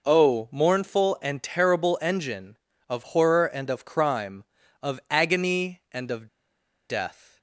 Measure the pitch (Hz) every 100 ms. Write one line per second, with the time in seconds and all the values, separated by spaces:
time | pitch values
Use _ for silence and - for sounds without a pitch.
0 | 143 160 147 117 113 139 160 190 190 202
1 | 196 - 143 143 - 170 180 175 175 175
2 | 165 190 139 101 95 113 _ _ _ 123
3 | - 165 160 170 170 135 135 127 - -
4 | 151 123 101 98 - _ _ _ 143 131
5 | _ 151 165 180 180 180 180 180 _ 127
6 | 127 117 113 _ _ _ _ _ _ 110
7 | 90 - _ _